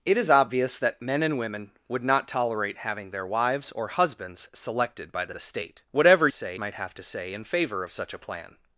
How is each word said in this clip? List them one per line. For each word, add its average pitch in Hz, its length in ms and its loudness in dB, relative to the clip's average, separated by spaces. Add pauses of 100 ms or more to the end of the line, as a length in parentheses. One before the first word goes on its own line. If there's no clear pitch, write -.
It 196 140 4
is 196 140 2
obvious 127 480 4
that 120 240 -2
men 135 220 0
and 156 140 0
women 104 340 -6 (180)
would 120 160 -2
not 135 240 2
tolerate 113 500 -2
having 101 320 -8
their 95 160 -6
wives 123 460 0
or 110 160 -6
husbands 101 640 -2
selected 117 580 -4
by 90 140 -2
the 87 100 -12
the - 100 -12
state, - 520 -10
whatever 156 380 8
say 95 300 -6
might 104 160 -6
have 95 200 -8
to - 80 -14
say 92 300 -8
in 107 120 -8
favor 120 380 -2
of 87 80 -6
such - 220 -6
a 98 60 -10
plan. - 380 -12 (220)